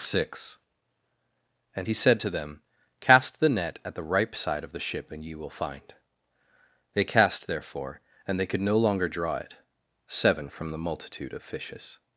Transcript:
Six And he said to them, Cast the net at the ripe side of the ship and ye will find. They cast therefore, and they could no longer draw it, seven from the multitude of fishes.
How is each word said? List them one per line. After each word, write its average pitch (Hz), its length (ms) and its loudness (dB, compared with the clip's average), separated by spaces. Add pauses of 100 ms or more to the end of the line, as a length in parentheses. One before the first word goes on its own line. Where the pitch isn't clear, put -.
Six - 560 -4 (1160)
And 95 120 -4
he 107 80 -2
said 117 280 4
to 107 100 -2
them, 78 320 -6 (400)
Cast - 380 6
the 156 100 4
net 90 340 -2
at - 120 -8
the 85 80 -6
ripe 95 320 0
side 76 280 -2
of 71 80 -14
the 85 80 -8
ship - 320 -8
and 78 140 -10
ye 80 100 -8
will 76 140 -8
find. 69 440 -8 (1000)
They 101 100 2
cast - 440 4
therefore, 71 540 -6 (260)
and 95 120 0
they 92 60 0
could 95 160 -2
no 104 160 2
longer 101 320 2
draw 80 280 -4
it, - 180 -10 (520)
seven 78 420 2
from 80 220 -6
the 78 60 -6
multitude 78 560 -6
of - 100 -10
fishes. - 540 -10 (180)